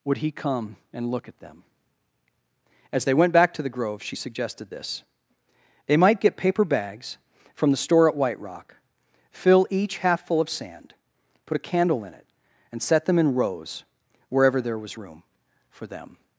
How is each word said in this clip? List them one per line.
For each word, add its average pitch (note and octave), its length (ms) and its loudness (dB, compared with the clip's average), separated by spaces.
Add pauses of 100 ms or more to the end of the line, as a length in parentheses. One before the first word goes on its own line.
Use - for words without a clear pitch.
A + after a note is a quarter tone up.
Would C#3 140 -2
he D3+ 140 -4
come A#2+ 460 -6 (140)
and A#2+ 200 -6
look A#2+ 160 -6
at - 120 -20
them? D#2+ 240 -20 (1300)
As C3 140 -4
they C3+ 80 0
went E3 200 2
back E3+ 200 4
to - 80 -8
the C3+ 80 -6
grove A2+ 340 -6
she - 140 -10
suggested A2+ 560 -10
this - 320 -12 (840)
they D3 100 4
might G3 240 6
get G#3 160 2
paper F#3+ 280 0
bags A2+ 540 -4 (360)
from D3 160 2
the C3+ 60 4
store E3 320 4
at D3 80 -2
White B2+ 220 -2
Rock, F2+ 380 -16 (540)
fill F#3 400 6
each G3 280 -2
half F3 280 -2
full E3 120 0
of D#3 120 0
sand, E2+ 420 -12 (540)
put D3 100 -4
a - 140 -8
candle F3 340 0
in F2 80 -16
it, - 140 -20 (460)
and A#2 100 -8
set D#3+ 220 2
them F3 140 4
in D3+ 160 4
rows F#2+ 500 -4 (440)
wherever C3+ 320 4
there A2+ 180 -4
was G#2+ 200 -12
room E2 260 -16 (460)
for - 160 -16
them. D#2 320 -14 (220)